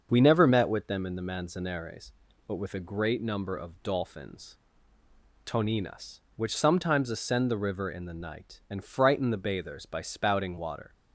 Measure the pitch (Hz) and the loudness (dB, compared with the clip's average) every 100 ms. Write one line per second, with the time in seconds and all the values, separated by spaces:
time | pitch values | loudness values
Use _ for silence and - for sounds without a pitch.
0 | _ 120 139 160 151 123 110 107 - 98 | _ 8 8 8 8 6 4 0 -2 -4
1 | 92 90 92 92 87 95 90 87 82 - | -4 -4 -4 -6 -6 -6 -6 -6 -8 -14
2 | - - _ _ - 92 98 98 87 98 | -18 -20 _ _ -8 -6 -4 -6 -8 -2
3 | 107 120 113 104 95 92 85 85 - 92 | 0 0 -2 -4 -4 -6 -8 -10 -4 -4
4 | 85 78 62 - - - _ _ _ _ | -4 -10 -16 -16 -20 -20 _ _ _ _
5 | _ - _ _ - 117 107 110 90 - | _ -20 _ _ -4 -2 0 -2 -4 -10
6 | - - _ - 113 - 151 180 170 143 | -18 -20 _ -6 -4 2 4 4 2 0
7 | 127 110 - 123 127 110 101 92 95 82 | 0 -6 0 0 2 0 -2 -2 -6 -6
8 | 87 82 85 76 - - _ 101 - - | -10 -10 -10 -12 -16 -20 _ -10 -8 2
9 | 131 143 127 107 101 95 78 71 - 82 | 4 4 0 0 -2 -4 -6 -12 -8 -8
10 | - - 107 101 95 85 82 73 - _ | -8 -2 2 2 0 -6 -8 -8 -14 _
11 | _ | _